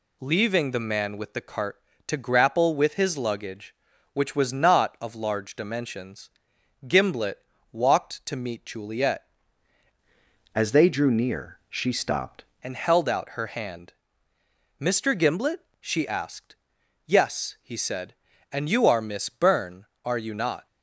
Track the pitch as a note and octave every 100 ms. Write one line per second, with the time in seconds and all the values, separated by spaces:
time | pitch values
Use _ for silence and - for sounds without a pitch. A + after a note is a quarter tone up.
0 | _ _ C3 E3+ A3+ F#3 C#3+ B2 A2+ G#2+
1 | G#2 G#2 G#2+ A#2+ - - G2+ - _ _
2 | - D3 B2 B2 C3+ - E3+ D3 D3+ -
3 | F#3+ D#3 A2+ G#2 G2+ G2 - _ _ _
4 | _ C#3 C#3+ C#3+ B2+ C3+ E3 E3 A2 _
5 | A#2 A2+ A2 G#2 G2+ - G#2 A#2 A#2+ G2
6 | F#2+ G2 - _ _ _ _ _ B2+ F3
7 | G3 C3 G#2 - _ _ _ A2+ B2 E3
8 | - - - C3+ B2 A#2 - A2+ G#2+ A2+
9 | C3+ G2 _ _ _ _ _ _ _ _
10 | _ _ _ _ _ A2 A2 C3+ F3 C#3
11 | C#3+ A2+ B2 E2 - - _ - B2+ A#2+
12 | - C#2+ C2 - _ _ C3 B2+ - E3+
13 | C#3 G2+ - - A2+ - G#2 E2+ F2 _
14 | _ _ _ _ _ _ _ _ D3 -
15 | C#4 G#3 D#3 F3 C4+ F4 _ _ - E3+
16 | C#3+ G2+ E2+ - _ - _ _ _ _
17 | - F#3+ C3 - - - _ A#2 - G2
18 | F#2 _ _ _ _ C#3+ D3 A#3 G#3 A#2
19 | A2 G2+ - _ F3+ D3+ F2+ F2+ - _
20 | B2 A#2+ A2 G#2 A#2+ F2+ _ _